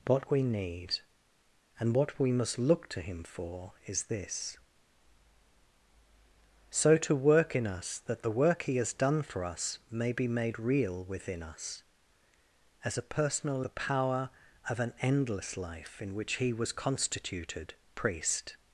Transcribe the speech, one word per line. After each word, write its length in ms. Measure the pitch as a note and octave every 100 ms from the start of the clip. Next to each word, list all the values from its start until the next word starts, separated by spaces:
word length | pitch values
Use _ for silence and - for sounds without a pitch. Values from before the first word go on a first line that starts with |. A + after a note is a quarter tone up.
| -
What 240 | C3+ -
we 120 | C#3+
need, 540 | C3 G#2+ F#2 F2 F#2 - - _ _ _ _ _ _ -
and 160 | A#2
what 240 | A#2+ D3 -
we 120 | C3
must 260 | B2 A2+ -
look 320 | B2+ E3+ -
to 120 | -
Him 220 | F2 F2
for 500 | E2 - E2+ F2+ F#2 -
is 180 | - F#2+
this, 540 | - A2 F2 - - - - _ _ _ - - _ _ _ _ _ _ _ - _ - _ _ - - -
so 280 | - D3+ D#3+
to 180 | -
work 400 | C#3+ C#3 D#3 D#3
in 120 | C3 A2
us 340 | F#2 - - -
that 160 | A2+
the 100 | A#2
work 320 | A2 D#3 E3+
He 140 | - B2+
has 160 | A2+
done 280 | - C3+ D#3
for 200 | C#3+ F#2+
us 360 | F2 E2+ - - _
may 220 | A2+ A#2+
be 160 | A#2+ B2
made 300 | A#2 A#2 A2+
real 460 | A2+ C#3 G2+ F2+
within 380 | F#2 F#2+ - F2
us, 420 | D#2+ E2 - - _ _ _ _ _ _ _ _ _ _
as 140 | - -
a 40 |
personal 600 | - - D3 - D3+ C3+
the 80 | C3
power 600 | - - C3+ C3 C3 C3 - - - -
of 100 | B2
an 140 | A#2 -
endless 540 | B2+ C#3 B2 G2 - -
life 460 | F2 E2 - -
in 120 | G2+
which 220 | G2 A2 -
He 160 | B2+
was 200 | A2+ A#2
constituted 1040 | - C#3 C3+ - - - F#2 E2 E2+ D#2 - _ -
Priest. 640 | A2+ E2 - - - - _